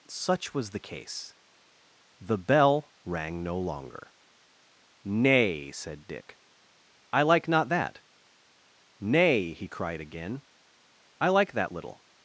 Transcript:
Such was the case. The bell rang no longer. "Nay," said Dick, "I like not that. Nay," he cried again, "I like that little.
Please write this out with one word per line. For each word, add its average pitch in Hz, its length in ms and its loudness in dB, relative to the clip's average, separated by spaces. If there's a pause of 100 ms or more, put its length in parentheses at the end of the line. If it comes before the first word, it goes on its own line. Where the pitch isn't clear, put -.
Such - 460 -2
was 113 180 -4
the 104 80 -6
case. - 540 -12 (840)
The 101 180 -2
bell 139 560 4 (100)
rang 85 400 -4
no 87 160 -2
longer. 73 540 -6 (920)
"Nay," 104 680 2
said 76 360 -12
Dick, - 320 -14 (720)
"I 143 120 2
like 165 240 4
not 160 220 2
that. 156 340 -2 (1000)
Nay," 113 540 2
he 95 140 -10
cried 85 320 -6
again, 82 420 -10 (760)
"I 170 100 2
like 196 240 2
that 95 200 -2
little. 76 340 -10 (180)